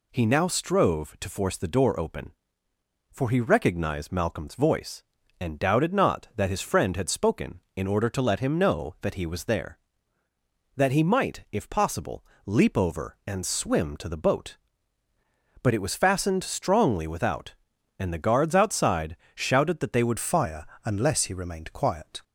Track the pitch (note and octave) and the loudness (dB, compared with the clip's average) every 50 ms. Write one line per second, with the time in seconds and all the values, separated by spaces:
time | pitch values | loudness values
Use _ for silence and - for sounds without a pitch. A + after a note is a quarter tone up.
0 | _ _ - B2+ A#2 G#2+ C3 D3+ F3 F3+ - - - - E3+ G3 D#3 G2+ E2 D2+ | _ _ 0 2 2 4 4 2 2 0 -2 -4 -2 0 2 4 4 4 2 0
1 | D#2 - - _ - G2 - - G2 F#2 - - - E2 - C3 C3+ A2+ - - | -4 -8 -10 _ -12 -10 -4 -2 -2 -2 -2 -4 -6 0 2 2 2 4 2 0
2 | E2 D#2 - - - - _ _ _ _ _ _ _ _ _ _ _ _ _ _ | -4 -6 -6 -12 -12 -12 _ _ _ _ _ _ _ _ _ _ _ _ _ _
3 | _ _ _ - C#3 A2 B2+ B2+ A#2 B2 G3 A#3 - A#2 F2 E2+ E2 D#2 D2 D2 | _ _ _ -4 -2 2 2 0 4 4 2 4 4 0 0 0 -2 -2 -2 -4
4 | D2+ - F#2+ F2+ E2+ E2+ - - D2+ C#2+ - - C#3+ D#3+ A#2 - - - - - | -6 -4 -2 0 0 -2 -2 -6 -10 -10 -2 0 2 2 2 0 -2 -10 -16 -16
5 | _ _ _ _ _ _ _ _ F#2 E2+ D2+ D2 G2 F#2+ G2+ B2 D3+ E3+ F#3+ G3+ | _ _ _ _ _ _ _ _ -8 -8 -4 -2 0 2 4 2 2 2 2 2
6 | F3+ B2 D2+ - - - _ - G2 F#2 F#2+ F2+ - - - F#3 C#3 F#2+ F2 G2+ | 2 2 2 -2 -8 -12 _ -2 -2 0 0 -4 -4 2 2 2 4 2 0 -2
7 | F#2 - - - - A3+ A3 - C#2 B1+ - - _ _ _ - F#2+ F#2+ G2+ G#2 | -4 -4 -2 0 0 0 0 -2 -8 -10 -10 -16 _ _ _ -4 -2 0 2 2
8 | A2 A#2 - - C3 A#2 G2 - C3 C3+ D3+ E3+ F#3+ F#3+ G#2 D2+ C2+ D2 - _ | 0 0 0 0 0 0 0 0 0 -2 0 2 2 2 2 0 -4 -8 -10 _
9 | - G2+ - F2+ F2+ D#2+ F2 E2+ - - A2+ F2+ - - - _ _ _ _ _ | -6 -6 -4 -4 -6 -4 -6 -6 -2 -2 -2 -2 -2 -8 -14 _ _ _ _ _
10 | _ _ _ _ _ _ _ _ _ _ _ _ _ _ _ B2+ C#3 C3 C3 D#3 | _ _ _ _ _ _ _ _ _ _ _ _ _ _ _ 0 2 4 4 4
11 | D#3+ E3+ A3+ C4+ A3 E2 - - - _ - G#2 - _ - G#3 G#3 - - - | 4 4 2 2 0 -2 -6 -10 -14 _ -8 -8 -6 _ 0 0 0 0 0 -6
12 | D#2 B1+ A1 G#1+ _ _ _ _ _ G2 G2 B2+ G#3 A#3 - A2+ F#2+ E2+ D2+ D2+ | -8 -8 -12 -12 _ _ _ _ _ 0 2 4 4 4 4 2 0 0 0 -4
13 | C2 A#1 - _ _ - G2+ F#2 F2 - - - - G#3+ B3+ F3+ F#2 D2 D2 - | -8 -10 -12 _ _ -8 -6 -6 -4 -4 -4 -4 -2 0 0 0 0 -2 -6 -8
14 | - E2+ E2 D#2+ - G3+ E3 - - - - _ _ _ _ _ _ _ _ _ | -8 -8 -8 -2 0 0 0 0 -6 -16 -20 _ _ _ _ _ _ _ _ _
15 | _ _ _ _ _ _ _ _ _ _ _ - - C3 A2+ G#2 F#2+ G2 - - | _ _ _ _ _ _ _ _ _ _ _ 0 0 2 2 2 -2 -4 0 2
16 | - F#3 G3 - - G3+ F#3+ F#3+ - - - - - - F#3+ A#3 A3+ D3+ G#2+ E2+ | 4 4 4 2 0 0 0 0 -2 -4 -8 -6 0 2 4 4 4 4 2 0
17 | D#2+ D#2+ D#2+ E2+ B2 G#2+ D#2 A1+ - - - _ _ _ _ _ _ _ _ - | -2 -4 -4 -2 -2 -2 -2 -4 -8 -16 -20 _ _ _ _ _ _ _ _ -6
18 | F#2+ F#2 E2 E2 - A2 A#2 C3 D#3+ D#3+ D#3 F#3+ G#3+ G#3+ - - D#3+ A#2+ F#2 E2 | -4 -4 -4 -2 2 2 4 4 2 2 4 2 2 2 0 0 2 2 2 0
19 | D#2+ D#2+ E2 _ _ _ _ - - - C3 C3+ D3+ D#3 F3 - - A#2 - B2 | -2 -6 -10 _ _ _ _ -8 -2 2 4 4 4 2 -2 -4 -4 0 0 2
20 | A#2+ A#2 A#2 - - - - E3+ C3+ D#2+ D#2 D2+ - - - - _ A#2 G#2 G2 | 2 2 0 -2 -2 0 0 0 0 0 -4 -10 -12 -16 -20 -8 _ -4 -2 0
21 | A#2+ D#3 C#3 - - - F#2+ F2+ F2+ F2 E2+ D#2+ D#2+ - _ - - B2+ F#2 D2+ | 0 0 2 0 -2 -4 -4 -8 -8 -8 -10 -12 -14 -14 _ 0 0 0 0 -2
22 | - _ - - _ _ | -12 _ -18 -18 _ _